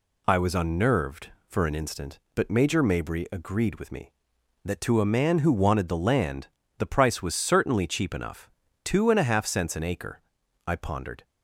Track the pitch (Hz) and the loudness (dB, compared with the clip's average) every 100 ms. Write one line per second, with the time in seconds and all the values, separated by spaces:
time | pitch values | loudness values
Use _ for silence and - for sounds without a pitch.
0 | _ _ - 92 90 90 82 82 120 107 | _ _ 2 2 2 0 0 0 2 2
1 | 69 71 - - _ - 80 78 78 - | 0 -8 -20 -20 _ 0 0 -2 -6 -8
2 | 71 - _ - - 110 147 160 123 87 | -12 -12 _ -4 0 2 2 2 2 2
3 | 82 85 82 92 - 98 113 80 - - | 0 -6 -6 -10 -6 -2 -2 -4 -12 -12
4 | - _ _ _ _ _ 98 101 - 113 | -14 _ _ _ _ _ -8 -6 2 2
5 | 101 113 151 175 156 110 98 107 87 85 | 4 2 2 2 2 4 4 4 0 0
6 | 92 139 80 67 - _ _ _ - - | 2 2 0 -6 -12 _ _ _ -2 2
7 | 131 - 87 - - 185 - 110 85 - | 2 2 -6 -4 2 2 2 0 0 -2
8 | 98 67 58 - - _ _ _ - 190 | -4 -4 -10 -12 -20 _ _ _ -2 2
9 | 226 214 135 107 - - 85 - 82 87 | 4 2 2 0 0 -2 -2 -4 -4 -6
10 | 50 - _ _ _ _ - 87 - 69 | -10 -14 _ _ _ _ -6 -6 -4 -8
11 | 65 62 _ _ | -8 -14 _ _